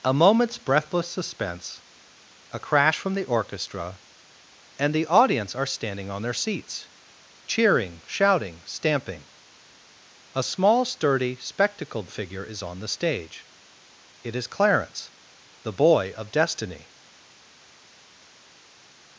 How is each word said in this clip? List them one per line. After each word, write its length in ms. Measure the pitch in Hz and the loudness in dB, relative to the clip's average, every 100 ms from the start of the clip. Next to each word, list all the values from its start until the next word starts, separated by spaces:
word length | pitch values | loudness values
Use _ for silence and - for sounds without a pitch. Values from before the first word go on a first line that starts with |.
A 120 | 131 | 2
moment's 420 | 135 175 226 233 - | 6 6 6 2 -2
breathless 500 | - 139 - 175 165 | 2 2 2 -4 -4
suspense, 760 | - - - 95 90 - - - - - - - - - | -8 -8 -6 -6 -6 -12 -16 -20 -20 -20 -20 -20 -20 -14
a 60 | 113 | -12
crash 400 | - 147 147 - | 0 4 4 2
from 160 | 190 | -4
the 120 | 196 | -4
orchestra, 760 | - 120 104 98 - 95 87 92 - - - - - - - | 0 0 0 -8 -8 -8 -8 -10 -20 -20 -20 -20 -20 -20 -20
and 200 | - 147 | -2 0
the 100 | 156 | 0
audience 480 | 160 180 254 135 98 | 4 4 6 2 -2
are 140 | 127 135 | -4 -4
standing 420 | - 110 98 98 | -4 -6 -6 -6
on 140 | 101 | -4
their 100 | 117 | -4
seats, 560 | 120 220 190 - - - - - - - - | -4 -4 -4 -8 -14 -14 -20 -20 -20 -20 -20
cheering, 560 | - - 226 147 92 85 | -6 2 4 4 0 -8
shouting, 600 | - - 196 180 98 85 | -12 2 4 4 0 -10
stamping. 600 | - - 156 147 - 78 - - - - - - - - - - - | -14 -4 0 0 -4 -12 -14 -20 -20 -20 -20 -20 -20 -20 -20 -20 -6
A 80 | 131 | -4
small 440 | 123 - 190 240 | -4 2 4 4
sturdy, 500 | 247 - 147 135 127 | 2 0 2 2 0
spectacled 760 | 127 - - 202 - - 117 92 | -4 -12 0 0 0 -8 -8 -8
figure 340 | - 92 95 | -10 -8 -8
is 200 | 101 107 | -10 -10
on 160 | 90 90 | -8 -8
the 80 | 107 | -8
stage. 600 | - 170 110 82 - - - - - - - - - | -4 -2 -2 -8 -16 -20 -20 -20 -20 -20 -20 -20 -12
It 120 | 120 | -8
is 120 | 123 120 | -6 -8
Clarence, 640 | - 202 151 82 - - - - - - - | 0 2 2 -2 -12 -16 -20 -20 -20 -20 -12
the 120 | 113 | -10
Boy 420 | 95 156 139 95 101 | 4 6 6 2 -8
of 140 | 104 | -4
Destiny. 640 | 147 160 - 101 80 - - - - - - - - - - - - - - - - - - - - - - - | 0 0 0 -8 -10 -16 -20 -20 -20 -20 -20 -20 -20 -20 -20 -20 -20 -20 -20 -20 -20 -20 -20 -20 -20 -20 -20 -20